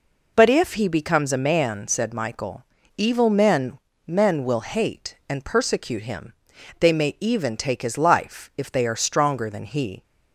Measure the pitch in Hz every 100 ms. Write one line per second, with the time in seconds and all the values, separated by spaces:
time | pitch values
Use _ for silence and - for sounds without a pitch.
0 | _ _ _ - 226 285 359 208 202 160
1 | 147 160 139 131 135 170 131 101 104 -
2 | 113 113 110 - 104 113 _ _ _ -
3 | 214 240 226 202 214 156 127 135 _ _
4 | - 175 208 156 127 117 - 220 180 -
5 | - - - 139 - 233 - 202 - 110
6 | 117 104 110 _ _ - - - 170 160
7 | 147 - 214 240 135 107 143 123 120 139
8 | 165 123 - - - - 135 131 117 113
9 | - 160 147 131 110 104 104 147 117 92
10 | _ _ _